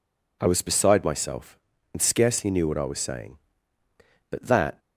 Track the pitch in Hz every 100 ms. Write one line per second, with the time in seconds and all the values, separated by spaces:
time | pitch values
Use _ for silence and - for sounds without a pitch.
0 | _ _ _ _ 98 90 - - 98 101
1 | 80 71 69 64 - _ _ _ _ -
2 | - - 117 117 104 90 80 76 67 71
3 | - 62 53 67 _ _ _ _ _ _
4 | _ _ _ - - 120 73 - _